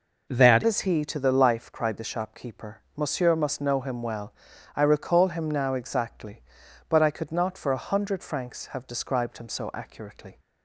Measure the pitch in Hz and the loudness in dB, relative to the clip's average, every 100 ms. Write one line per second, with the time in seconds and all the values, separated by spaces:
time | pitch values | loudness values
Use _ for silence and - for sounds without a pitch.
0 | _ _ _ 120 123 117 226 214 196 165 | _ _ _ 6 8 8 4 0 0 0
1 | 147 147 131 131 127 113 - - 117 107 | -2 0 2 6 4 4 -6 -4 -4 -4
2 | 110 120 110 - 123 - 107 107 _ - | -6 -6 -8 -10 -14 -12 -14 -14 _ -6
3 | 147 - 175 160 147 - 143 139 127 120 | -4 2 2 2 0 -2 0 -2 -2 -6
4 | 117 107 104 _ - - - - 147 151 | -4 -6 -8 _ -20 -20 -12 0 2 2
5 | - 170 185 165 156 147 135 131 123 131 | 4 4 4 0 -4 -2 -2 -4 -2 -4
6 | 117 - 107 - _ - - - _ 160 | -4 -8 -14 -14 _ -20 -20 -20 _ 4
7 | 156 - 156 170 180 - 147 131 - 202 | 4 0 -4 -2 -2 -2 -2 -2 0 -2
8 | 202 190 - 143 123 - - 131 - 120 | 0 -6 -4 -6 -6 -12 -10 -10 -8 -10
9 | - 127 120 - 117 - 107 - 117 - | -2 -2 -2 -6 -10 -8 -6 -8 -12 -14
10 | 104 - 98 - _ _ | -14 -14 -20 -20 _ _